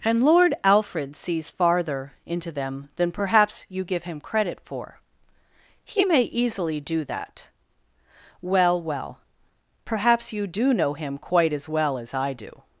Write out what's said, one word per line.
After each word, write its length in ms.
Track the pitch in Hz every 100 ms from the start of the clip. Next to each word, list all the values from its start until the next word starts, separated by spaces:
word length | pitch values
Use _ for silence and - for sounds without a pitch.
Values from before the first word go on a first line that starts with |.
And 200 | 220 226
Lord 320 | 269 339 349 -
Alfred 520 | 196 208 214 170 139
sees 360 | - - 165 156
farther 600 | _ 175 175 160 139 139 _
into 260 | - 170 165
them 380 | 147 135 135 143
than 160 | - 175
perhaps 540 | 170 196 214 208 - -
you 140 | 185
give 200 | 180 175
him 160 | 185 151
credit 400 | - 220 196 -
for." 400 | - 131 - - _ _ _ _ _ _ _ _
"He 220 | - 403
may 180 | 403 294
easily 560 | 233 233 240 208 165 151
do 260 | 143 160
that." 440 | 135 104 - - - _ _ _ _ _ _ _ - _
"Well, 400 | 180 190 180 175
well. 380 | 160 143 139 131 _ _ _ _ _ _
Perhaps 480 | - 220 220 233 -
you 140 | 208 202
do 260 | 185 262
know 200 | 226 147
him 240 | 147 147 139
quite 360 | - 180 165
as 160 | 147 156
well 280 | 156 151 131
as 160 | 117
I 200 | 135 139
do." 300 | 131 101 - _ _